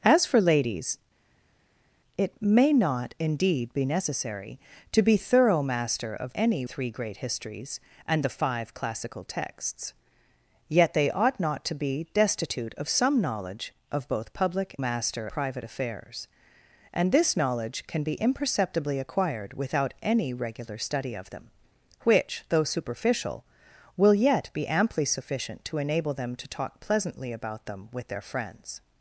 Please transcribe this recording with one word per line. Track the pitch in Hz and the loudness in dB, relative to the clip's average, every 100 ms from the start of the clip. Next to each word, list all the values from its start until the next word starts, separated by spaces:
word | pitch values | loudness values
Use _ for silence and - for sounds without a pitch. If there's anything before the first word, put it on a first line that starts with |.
As | 208 330 | 6 6
for | - 233 | 6 4
ladies, | 175 151 120 90 - - _ _ _ _ _ _ _ _ _ _ _ - | 6 4 2 -4 -6 -10 _ _ _ _ _ _ _ _ _ _ _ -4
it | 190 _ | -4 _
may | 208 214 285 | 4 6 6
not, | 285 170 123 123 - | 6 4 0 -4 -2
indeed, | 160 151 190 147 120 | -2 2 2 2 0
be | 143 131 | -2 0
necessary | 165 170 135 120 104 104 131 - - - | 0 -2 -4 -6 -8 -10 -16 -20 -20 2
to | - | 4
be | 202 214 | 6 4
thorough | - 254 247 165 | 4 6 6 4
master | 139 123 120 - 113 | 2 -2 -2 -4 -6
of | 107 127 | -6 -6
any | - 233 170 | 0 0 0
three | 123 - 123 | -4 -4 -4
great | 113 113 98 | -4 -8 -6
histories, | 123 - 113 104 127 - _ - - | -6 -6 -8 -10 -10 -12 _ -16 -2
and | 160 | 0
the | 131 | 0
five | - 139 120 113 | 0 -2 0 -6
classical | - 117 113 - - | -6 -6 -6 -8 -10
texts; | 92 - - - - - - _ _ _ _ _ _ _ _ | -8 -6 -6 -8 -10 -8 -14 _ _ _ _ _ _ _ _
yet | 156 170 | 4 4
they | 156 143 | 4 2
ought | - 233 - | 2 0 0
not | 165 151 - | -4 -4 -6
to | |
be | 147 139 135 160 | -4 -2 -4 -2
destitute | 208 208 - 165 - 113 - | 2 2 0 -4 -4 -6 -6
of | - | -4
some | - 254 285 | 0 2 2
knowledge | 160 110 92 104 - _ _ | 0 -2 -6 -8 -12 _ _
of | 147 127 | -6 -2
both | 110 110 | -4 -4
public | - 185 180 190 - | -2 0 0 -6 -4
master | 127 120 110 - 110 | -4 -2 -4 -4 -6
private | - 139 127 | -4 -4 -4
affairs, | 117 - 123 107 - - - _ _ _ _ _ - | -10 -4 -4 -4 -12 -16 -16 _ _ _ _ _ -8
and | - 185 | 0 4
this | 262 247 - | 4 4 0
knowledge | 135 123 113 - - | 0 0 -4 -8 -6
can | 156 | -4
be | 147 - | -2 0
imperceptibly | 240 262 277 - 185 170 147 139 | 0 0 -2 0 0 0 -2 -4
acquired | 131 - 180 117 98 | -2 -2 0 -2 -8
without | - 139 147 139 - | -6 -2 0 0 -2
any | 202 233 143 | 0 0 0
regular | 123 120 113 117 107 | -4 -6 -6 -10 -8
study | - 143 127 104 | -4 -4 -4 -8
of | 92 | -10
them, | - - _ _ _ _ _ | -14 -16 _ _ _ _ _
which, | - 208 - - - | 4 4 4 -10 0
though | 160 | 2
superficial, | 151 175 131 117 226 247 - - _ _ - - - - | 2 -4 -6 -2 0 0 -2 -8 _ _ -20 -20 -14 4
will | 202 | 6
yet | 202 254 208 - | 6 4 4 0
be | - 123 | -6 -2
amply | 165 220 - | 0 2 0
sufficient | 143 - - 135 - 110 | -2 -2 -4 -6 -6 -10
to | - 156 | -6 -4
enable | 143 160 151 | 0 0 0
them | 135 123 123 | -4 -6 -8
to | - | -10
talk | - 135 _ | -8 -8 _
pleasantly | - 214 180 - 127 | -2 -2 -2 -8 -8
about | 113 113 110 - | -6 -8 -8 -10
them | 98 110 | -12 -8
with | 123 - | -10 -8
their | 101 | -10
friends. | - 131 104 - - - _ _ | -6 -6 -6 -12 -16 -18 _ _